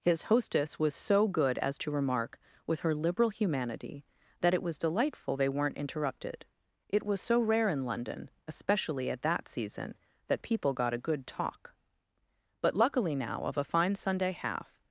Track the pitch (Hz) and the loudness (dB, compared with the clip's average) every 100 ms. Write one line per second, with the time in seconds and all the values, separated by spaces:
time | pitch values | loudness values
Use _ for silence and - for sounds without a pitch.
0 | 175 165 - 247 - 156 151 - 156 - | 2 0 4 2 4 0 0 0 -2 -2
1 | - 202 214 170 135 127 135 139 - 147 | 2 4 4 2 2 2 -2 -2 -2 0
2 | 135 127 117 - _ _ - 160 165 151 | 0 0 -2 -8 _ _ -4 0 0 2
3 | 165 175 233 - 202 139 120 - - 143 | 0 2 0 2 0 0 -2 -6 -8 -12
4 | - _ _ _ 175 180 180 156 165 180 | -16 _ _ _ 2 2 -2 -2 0 0
5 | 285 - - 139 139 139 143 - 143 151 | -2 -2 -6 0 0 2 -2 -2 -6 -2
6 | 143 - - - - _ _ _ _ 208 | -4 -4 -8 -8 -16 _ _ _ _ -2
7 | 208 196 - 240 220 220 220 143 127 107 | 0 -4 2 2 4 2 2 0 -2 -2
8 | 123 - - _ - - - 202 - 139 | -4 -8 -10 _ -14 -6 0 0 0 -2
9 | 127 127 156 170 - - 107 - 110 - | -2 0 0 0 -2 -4 -4 -6 -10 -10
10 | _ _ _ 135 - 226 139 127 123 120 | _ _ _ -2 0 0 2 0 0 0
11 | 143 151 131 - 170 - - _ _ _ | -2 -4 -4 -4 -4 -6 -20 _ _ _
12 | _ _ _ _ _ _ 165 190 254 262 | _ _ _ _ _ _ 0 4 4 4
13 | 185 139 117 117 76 147 143 170 180 202 | 0 -2 -2 -2 -2 -2 0 2 2 0
14 | 196 190 185 185 113 92 - _ _ | -2 0 -2 -2 -4 -4 -8 _ _